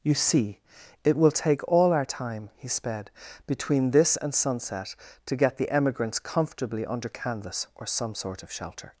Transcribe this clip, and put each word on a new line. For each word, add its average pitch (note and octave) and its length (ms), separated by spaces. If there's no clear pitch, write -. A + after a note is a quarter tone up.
"You D3 120
see, A2 440
it D3+ 120
will D#3 160
take D3 360
all F3 260
our C#3+ 120
time," A2 520
he - 100
sped, A2 440
"between C3 440
this D3+ 260
and D3 160
sunset A#2 640
to C#3 80
get C3 220
the - 120
emigrants C3 500
comfortably A#2 640
under A#2+ 240
canvas, G#2 680
or A#2 100
some A2 300
sort - 280
of - 80
shelter." - 380